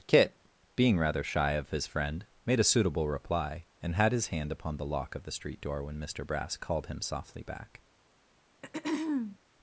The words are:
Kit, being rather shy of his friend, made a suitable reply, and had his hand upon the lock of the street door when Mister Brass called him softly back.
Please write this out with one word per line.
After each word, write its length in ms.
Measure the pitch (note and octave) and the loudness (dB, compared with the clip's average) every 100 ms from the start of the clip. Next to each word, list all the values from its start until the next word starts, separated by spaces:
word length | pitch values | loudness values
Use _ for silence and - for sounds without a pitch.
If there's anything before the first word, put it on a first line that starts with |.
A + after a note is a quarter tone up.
| - | 8
Kit, 300 | D3+ F#2+ _ _ _ _ | 6 6 _ _ _ _
being 220 | - B2 F#2 | 2 4 6
rather 260 | D#2 D2 | 4 2
shy 280 | C#2+ - C#2+ | 0 2 2
of 180 | D2 C#2+ | 0 -2
his 180 | D2+ - | -4 -2
friend, 380 | D#2 D2 E2 - _ | -2 -2 -4 -8 _
made 140 | - B2 | 0 4
a 60 | |
suitable 420 | - A#2+ F#2+ D#2 D2+ | 4 4 4 2 0
reply, 580 | C#2+ - E2+ D#2 D#2+ - _ | -2 -2 -2 -2 -8 -12 _
and 140 | E2+ | -2
had 160 | F2 A2 | 2 4
his 160 | A#2+ - | 2 -2
hand 240 | D#2+ D2+ | -4 -4
upon 260 | D2 D#2+ D2 | -4 -4 -4
the 80 | |
lock 300 | D2 D2 C2+ | -2 -4 -4
of 80 | - | -10
the 80 | - | -10
street 300 | - D2+ D#2 | -10 -10 -8
door 220 | D2 C#2+ | -6 -4
when 160 | D2 D2+ | -6 -6
Mister 260 | D2+ - | -8 -8
Brass 320 | D2+ D2+ C#2 - | -4 -4 -4 -8
called 300 | - D#2+ - | -2 -2 -2
him 140 | D2+ | -8
softly 420 | - C#2 - E2 | -6 -6 -8 -14
back. 380 | D#2+ - - - _ _ _ _ _ _ _ _ - D#4 D4+ D4+ D#4+ C#4 A3 G3 _ _ | -10 -12 -12 -20 _ _ _ _ _ _ _ _ -12 -8 -4 -2 -2 -2 -4 -10 _ _